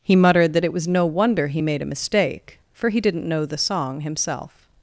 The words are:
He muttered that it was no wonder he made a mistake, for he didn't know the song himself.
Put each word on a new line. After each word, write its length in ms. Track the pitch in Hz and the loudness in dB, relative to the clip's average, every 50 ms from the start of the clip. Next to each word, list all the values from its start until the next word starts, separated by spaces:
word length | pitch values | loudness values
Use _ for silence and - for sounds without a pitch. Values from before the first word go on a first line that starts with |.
| _ | _
He 120 | - 190 | 4 6
muttered 380 | 185 180 180 175 175 170 165 156 | 6 6 6 6 6 4 4 2
that 120 | 170 175 | 0 0
it 80 | 165 - | 0 -2
was 140 | 180 156 | -4 -2
no 180 | 170 180 180 175 | 0 0 2 2
wonder 420 | 170 156 175 214 247 226 180 143 | 0 0 0 0 2 2 0 -2
he 140 | 143 139 156 | -2 -2 -2
made 220 | 156 156 151 139 | -2 0 -2 -2
a 40 | 143 | -4
mistake, 720 | 143 143 - - - - 208 180 - - - _ - - _ _ _ _ | -6 -8 -8 -6 0 0 0 0 0 -4 -8 _ -20 -20 _ _ _ _
for 160 | _ - 233 | _ -4 -2
he 100 | 208 233 | -2 2
didn't 280 | 208 208 170 165 - 165 | 0 0 -2 -2 -4 -2
know 160 | 160 156 151 | -2 -2 -2
the 140 | 147 151 147 | -4 -4 -4
song 420 | - - 202 175 143 131 135 151 | -4 -2 -2 -2 -4 -4 -6 -6
himself. 520 | 147 147 156 151 - 165 143 - - - _ _ _ _ _ _ | -6 -6 -6 -6 -4 -6 -6 -8 -10 -14 _ _ _ _ _ _